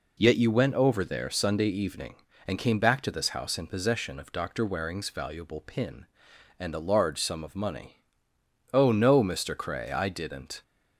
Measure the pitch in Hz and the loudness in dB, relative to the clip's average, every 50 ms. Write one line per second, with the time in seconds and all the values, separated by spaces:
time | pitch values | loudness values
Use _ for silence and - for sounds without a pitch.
0 | _ _ _ _ 104 117 - 110 120 113 107 120 131 135 - - 131 135 117 98 | _ _ _ _ 4 6 6 6 4 4 4 4 2 2 4 4 4 4 4 2
1 | 90 71 69 60 64 - - - - 101 104 101 104 107 90 101 101 90 - - | -2 -2 -4 -6 -6 -4 -2 0 0 0 2 2 0 0 0 -2 -4 -4 -4 -8
2 | 69 - - _ _ _ _ _ - - 95 - - 127 113 104 110 113 127 135 | -12 -12 -12 _ _ _ _ _ -6 -6 -6 -2 0 0 2 4 4 4 2 2
3 | - - 82 78 78 - - - 65 - - - 85 - - 92 90 113 117 - | -2 -6 -4 -4 -4 -4 -4 -6 -6 -6 -6 -6 -6 -8 -8 -2 0 0 -2 -2
4 | - - - 69 69 - - 87 85 - _ - 117 101 95 82 80 82 87 98 | -4 -8 -10 -12 -12 -8 -6 -6 -6 -4 _ -2 -2 -2 -2 -4 -4 -4 -6 -6
5 | 104 - _ - 71 67 76 82 85 - 78 76 _ - - - 120 - - - | -8 -6 _ -6 -8 -6 -8 -10 -10 -10 -12 -12 _ -8 -6 -6 -6 -6 -8 -14
6 | 90 _ _ _ _ - - - - _ _ _ 90 85 76 80 80 90 104 107 | -20 _ _ _ _ -20 -20 -20 -20 _ _ _ -8 -6 -6 -6 -2 2 2 4
7 | 95 80 76 - - - 90 82 78 73 - 95 104 101 78 60 - - _ _ | 4 2 0 -2 -4 -4 -4 -6 -8 -10 -6 -6 -4 -4 -6 -8 -14 -16 _ _
8 | _ _ _ _ _ _ _ _ _ _ _ _ _ _ - 131 139 127 110 104 | _ _ _ _ _ _ _ _ _ _ _ _ _ _ 4 4 6 6 6 6
9 | 113 127 143 139 107 92 85 - - - 76 - - 85 76 62 58 62 67 69 | 6 8 8 6 6 4 0 -4 -4 -6 -6 -6 -6 -6 -6 -6 -6 -4 -4 -2
10 | 92 98 85 85 82 76 71 67 69 _ - - _ _ _ _ _ _ _ | -2 -2 -4 -6 -8 -8 -8 -12 -12 _ -16 -16 _ _ _ _ _ _ _